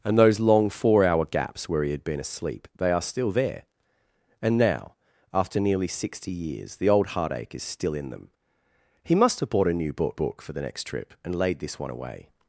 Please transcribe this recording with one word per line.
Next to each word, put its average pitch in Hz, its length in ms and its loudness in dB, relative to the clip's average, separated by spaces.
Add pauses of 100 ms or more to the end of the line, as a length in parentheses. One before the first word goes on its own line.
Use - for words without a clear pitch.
And 107 140 2
those 110 220 8
long 107 300 6
four 107 340 4
hour 85 220 4
gaps - 440 -4
where 78 140 0
he 73 80 -2
had 71 120 -6
been 76 160 -4
asleep 69 480 -8 (100)
they 90 140 0
are 87 100 2
still 123 300 -4
there; 113 340 -2 (760)
and 113 160 2
now, 107 380 0 (360)
after 95 280 0
nearly 98 280 2
sixty - 440 -8
years, 76 460 -8
the 92 120 2
old 101 200 4
heartache 67 440 -4
is 67 80 -10
still - 320 -4
in 71 160 -6
them. 50 220 -14 (720)
He - 100 0
must 226 280 4
have 135 100 -4
bought 98 160 4
a 85 80 2
new 78 180 -2
book - 260 -4
book 65 280 -4
for - 120 -16
the 73 100 -8
next - 220 -10
trip - 300 -10 (100)
and 87 100 -6
laid 90 240 -2
this - 220 -10
one 67 120 -8
away. 60 380 -12 (200)